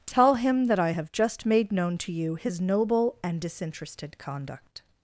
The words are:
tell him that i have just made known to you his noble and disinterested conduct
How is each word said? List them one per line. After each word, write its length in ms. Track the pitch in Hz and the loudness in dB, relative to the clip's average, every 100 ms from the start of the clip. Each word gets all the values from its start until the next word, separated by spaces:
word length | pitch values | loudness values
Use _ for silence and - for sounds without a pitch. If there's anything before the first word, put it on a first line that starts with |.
tell 300 | - - 262 | 0 4 6
him 300 | 254 254 262 | 6 2 2
that 140 | 247 196 | 2 2
i 120 | 165 | 2
have 220 | 170 156 | 0 -4
just 340 | - 226 - 220 | 0 0 0 2
made 260 | 220 214 | 2 2
known 260 | 190 175 175 | 0 0 -2
to 140 | - | -6
you 240 | 165 160 160 | -4 -2 -2
his 240 | 247 170 | -4 -2
noble 560 | 185 202 220 233 233 - | 0 2 2 2 0 -2
and 180 | 180 170 | -6 -4
disinterested 800 | 165 - 160 - 151 - 147 - | -6 -6 -8 -8 -14 -12 -14 -12
conduct 640 | - 139 139 135 _ - _ _ | -10 -8 -10 -12 _ -20 _ _